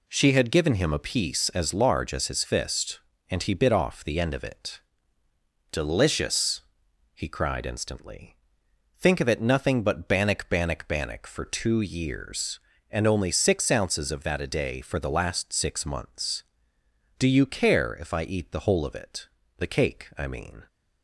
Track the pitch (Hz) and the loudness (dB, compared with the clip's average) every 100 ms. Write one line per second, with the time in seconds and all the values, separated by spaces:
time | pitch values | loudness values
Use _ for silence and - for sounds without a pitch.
0 | _ - 139 135 120 170 170 101 85 73 | _ 2 4 6 4 4 4 2 2 0
1 | - 135 80 - - 92 76 90 127 71 | -2 -2 -2 -2 -2 -2 -2 2 2 2
2 | 64 67 - - - 98 57 - - - | -2 -4 -4 -4 0 -2 0 -4 -6 -8
3 | _ _ _ 92 - 95 131 101 62 - | _ _ _ -4 -2 2 4 2 0 -6
4 | - 78 85 67 - - - - _ _ | -4 -2 -2 -4 -8 -12 -14 -14 _ _
5 | _ _ _ _ _ _ _ 82 76 87 | _ _ _ _ _ _ _ -4 0 4
6 | 147 - 73 - - - _ _ _ _ | 4 2 -2 0 -2 -4 _ _ _ _
7 | _ - 80 - 78 65 65 58 - 65 | _ -12 -10 -4 -4 -2 -6 -8 -10 -12
8 | 82 101 - _ _ _ _ _ _ _ | -14 -18 -20 _ _ _ _ _ _ _
9 | 175 185 120 110 113 135 139 127 104 92 | 2 4 2 2 2 2 2 2 2 0
10 | - 95 104 98 - 87 85 78 - 76 | 0 2 2 0 0 0 0 -2 -4 -4
11 | 62 55 - - 71 - 117 113 98 85 | -4 -8 -12 -12 -8 -2 0 0 0 -4
12 | 80 50 - - - - _ _ _ 107 | -6 -6 -8 -8 -8 -10 _ _ _ 2
13 | 107 107 90 - - 196 - 127 92 - | 4 4 2 2 2 2 2 2 2 -2
14 | 71 73 80 73 69 80 67 65 - 85 | -4 -4 -4 -4 -4 -2 -4 -6 -6 -4
15 | 69 78 90 - - - 78 - 76 67 | 0 0 0 -4 -6 -4 -4 -4 -6 -6
16 | - - - - _ _ _ _ _ _ | -8 -8 -6 -6 _ _ _ _ _ _
17 | _ _ 131 135 135 - 233 113 60 52 | _ _ 4 6 4 2 4 4 2 -6
18 | 87 82 82 92 - 80 - 92 71 - | -6 -4 -2 -6 -6 -2 2 2 0 -6
19 | 50 - - _ _ _ 87 - 113 - | -12 -14 -16 _ _ _ -4 2 2 0
20 | - - 69 62 52 55 - _ _ _ | -18 -8 -8 -8 -12 -18 -20 _ _ _